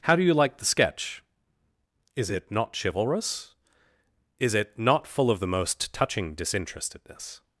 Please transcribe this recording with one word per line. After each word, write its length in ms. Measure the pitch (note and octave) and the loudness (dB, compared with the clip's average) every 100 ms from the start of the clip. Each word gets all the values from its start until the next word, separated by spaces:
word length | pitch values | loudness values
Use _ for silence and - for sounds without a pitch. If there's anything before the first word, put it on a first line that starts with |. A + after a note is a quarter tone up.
How 100 | - | 4
do 80 | E3+ | 4
you 100 | F3+ | 6
like 240 | D3+ C#3 - | 4 2 2
the 80 | |
sketch? 560 | - - G2 - - - _ _ _ _ _ _ _ _ _ | -2 2 2 0 -10 -12 _ _ _ _ _ _ _ _ _
Is 160 | - G#2 | -6 -4
it 180 | F#2+ _ | -4 _
not 260 | G#2 A2+ | -2 -2
chivalrous? 760 | - F#2+ F2 A2+ F#3 - - - _ _ _ _ _ _ _ _ _ | -2 -2 0 0 -2 -4 -8 -12 _ _ _ _ _ _ _ _ _
Is 160 | B2+ | 0
it 160 | G#2 G#2 | 0 -2
not 300 | - A#2 D3 | 0 2 2
full 240 | - - B2+ | 0 0 2
of 100 | G2+ | 2
the 80 | F#2 | 0
most 460 | F#2 F2 - - | 0 -2 -4 -6
touching 400 | - C3+ - E2+ | -2 -2 -2 -6
disinterestedness? 1080 | D#2 E2+ G2+ F2 - - - - - - - _ _ | -6 -4 -4 -6 -8 -10 -10 -20 -18 -16 -18 _ _